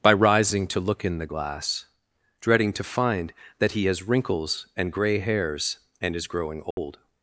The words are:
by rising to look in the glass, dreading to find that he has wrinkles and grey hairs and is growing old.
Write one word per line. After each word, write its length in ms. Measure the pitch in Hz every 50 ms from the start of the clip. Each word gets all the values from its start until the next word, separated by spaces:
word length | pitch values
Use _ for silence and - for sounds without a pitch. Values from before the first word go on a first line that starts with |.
by 120 | - 107 107
rising 540 | 98 110 104 104 110 107 - 104 98 95
to 120 | 90 - 95
look 260 | 90 101 107 - -
in 140 | 95 87 82
the 80 | 82
glass, 640 | 76 76 78 76 73 71 78 - - - - - _ _ _ _ _ _ _ _ _ _ _
dreading 320 | - 113 117 113 110 104
to 120 | 95 - 98
find 480 | - - - 127 123 107 92 85 82 - - - - _ _
that 140 | 104 107
he 140 | - 110 98
has 200 | 95 92 87 95
wrinkles 600 | 104 123 131 123 - 98 82 78 - - - - _ _
and 160 | - 92 90
grey 260 | 80 98 104 107 104 98
hairs 600 | 90 113 107 104 90 78 76 71 - - - - _ _ _ _
and 140 | - 90 85
is 140 | 85 80 -
growing 340 | - 87 82 76 78 78
old. 360 | 82 92 - 95 80 71 - _ _ _ _ _